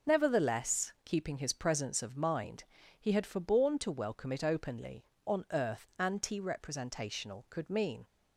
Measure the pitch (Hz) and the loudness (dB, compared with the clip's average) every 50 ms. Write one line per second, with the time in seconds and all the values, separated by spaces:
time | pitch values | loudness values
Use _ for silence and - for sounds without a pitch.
0 | _ 294 311 311 294 285 240 214 156 123 113 117 123 - - - - - - _ | _ 6 6 6 6 6 6 6 4 4 2 0 0 0 0 0 -2 -6 -8 _
1 | _ - - 160 - - 143 131 143 135 - _ - 170 156 143 139 120 101 - | _ -2 -2 0 0 -2 -4 -2 -2 -2 -4 _ 2 2 2 2 0 -2 -2 -4
2 | 123 117 127 139 156 165 160 127 101 104 113 113 - _ _ - - - - _ | -4 -4 -4 -2 0 0 0 0 -2 -6 -10 -16 -18 _ _ -20 -20 -20 -20 _
3 | - 214 196 208 202 - - 190 170 - 208 240 262 285 302 285 - 220 156 127 | 0 2 2 2 2 0 -6 -4 2 4 6 6 6 6 4 0 -2 -2 -2 -2
4 | 107 104 110 - - 131 131 135 - 156 160 160 - 147 123 113 127 131 131 120 | -2 -4 -4 -6 -4 -4 -2 0 2 2 2 2 -2 -4 -6 -6 -8 -10 -10 -12
5 | - _ _ _ _ - 208 190 185 _ - 147 127 226 202 - - _ _ - | -16 _ _ _ _ -2 -2 -2 -2 _ 0 0 0 0 -2 -6 -12 _ _ -2
6 | 185 185 196 202 - - 214 202 190 185 - - - - 135 139 123 123 - - | -2 -2 0 -2 -4 -4 -4 -4 -4 -4 -6 -6 -8 -8 -8 -6 -6 -8 -6 -6
7 | 113 104 - - - 104 98 101 - _ - 170 156 - 185 214 214 165 110 120 | -6 -6 -6 -8 -8 -8 -10 -12 -12 _ -8 -8 -6 -2 -2 0 0 -2 -4 -8
8 | 117 _ _ _ _ _ _ | -12 _ _ _ _ _ _